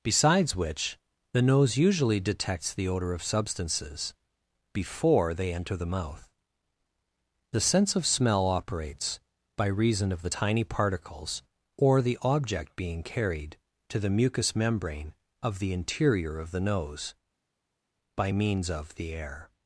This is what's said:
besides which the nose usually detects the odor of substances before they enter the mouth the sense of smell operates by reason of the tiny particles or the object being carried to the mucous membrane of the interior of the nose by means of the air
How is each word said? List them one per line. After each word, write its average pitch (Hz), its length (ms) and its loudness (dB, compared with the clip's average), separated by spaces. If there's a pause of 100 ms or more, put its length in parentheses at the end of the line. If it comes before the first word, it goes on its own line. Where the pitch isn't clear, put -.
besides 156 520 2
which 80 420 -4 (340)
the 123 120 4
nose 131 340 4
usually 143 420 4
detects 98 540 -4
the 95 140 -2
odor 90 260 0
of 85 80 -4
substances 85 960 -4 (560)
before 95 640 2
they 90 200 -2
enter 87 220 -4
the 87 100 -6
mouth 87 440 -6 (1200)
the 113 80 0
sense 196 380 2
of 170 80 -2
smell 104 400 2
operates 87 760 -4 (380)
by 107 80 0
reason 101 480 2
of 85 80 -6
the 90 80 -4
tiny 110 380 0
particles - 760 -4 (380)
or 135 240 6
the 120 180 0
object 120 560 -2
being 85 260 -4
carried 80 540 -4 (320)
to 117 100 -4
the 98 120 0
mucous 120 440 2
membrane 90 600 -2 (260)
of 101 200 -4
the 98 120 -2
interior 90 680 0
of 82 120 -8
the 90 100 -2
nose 90 540 -2 (1000)
by 98 160 0
means 98 400 0
of 78 240 -6
the 82 200 -8
air 76 360 -12 (160)